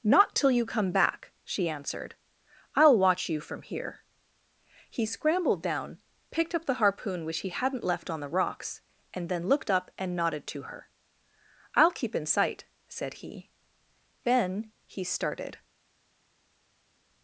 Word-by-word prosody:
"Not 310 - +6
till 275 -2 +5
you 240 -2 +3
come 210 -5 -1
back," - - +2
she 180 -4 -1
answered. 145 -2 -6 0.6
"I'll 300 -5 +9
watch 185 -2 +3
you 155 -2 -1
from - - -9
here." - - -7 0.9
He 230 - -1
scrambled 310 +11 +1
down, - - -4 0.3
picked 330 +1 0
up 330 0 -2
the 265 - +1
harpoon 200 -6 +1
which 160 0 -2
he 190 - -4
hadn't 255 +6 -2
left 175 -2 -2
on 160 -1 -3
the 145 - -6
rocks 185 +5 -2 0.3
and 175 -2 -5
then 175 -1 -2
looked 275 -2 +2
up 185 -2 +1
and 185 -2 -3
nodded 165 -4 -1
to - - -6
her. - - -12 0.9
"I'll 325 +3 +8
keep 235 -9 -5
in 150 - -1
sight," - - +1 0.2
said - - -6
he. - - -13 0.7
Then 220 -4 +1
he 190 - -7
started. 180 - -3
195 Hz, 150 wpm, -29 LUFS, 175-255 Hz, 0.9 s, I'll